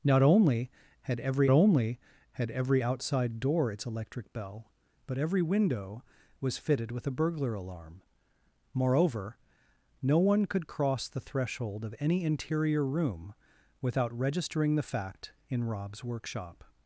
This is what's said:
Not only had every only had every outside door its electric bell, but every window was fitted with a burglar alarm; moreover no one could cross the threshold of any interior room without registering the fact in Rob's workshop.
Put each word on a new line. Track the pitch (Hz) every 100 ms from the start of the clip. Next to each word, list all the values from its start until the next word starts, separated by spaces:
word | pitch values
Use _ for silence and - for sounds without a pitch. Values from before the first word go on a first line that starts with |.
Not | 139 135
only | 135 202 180 117 127 _ _ _
had | - 123
every | 135 135 135
only | 139 208 151 113 120 _ _ _
had | - 120
every | 123 127 135
outside | 120 135 - 135 123 113
door | 131 170 123
its | 104 120
electric | 113 110 - -
bell, | 117 98 104 - _ _ _ -
but | 131
every | 160 190
window | 165 208 202 113 95 110 - _ _ _
was | 131 -
fitted | - 139 110
with | 120 143
a |
burglar | 131 165 160 131
alarm; | 107 92 90 80 90 _ _ _ _ _ _ _
moreover | 127 127 135 175 113 98 - _ _ _ _ _ _
no | 127 156
one | 196 208
could | 202 190 160
cross | - 139 131 -
the | 131
threshold | - 135 123 - 113 104 110
of | 107
any | 147 180
interior | 165 151 - 156 156 151
room | 139 156 151 85 90 - _ _ _ _
without | 127 131 117
registering | 117 131 165 - 160 151
the | 151
fact | - 113 95 - - _ _
in | 123
Rob's | 117 104 101 101
workshop. | 120 117 - 117 87 82 - _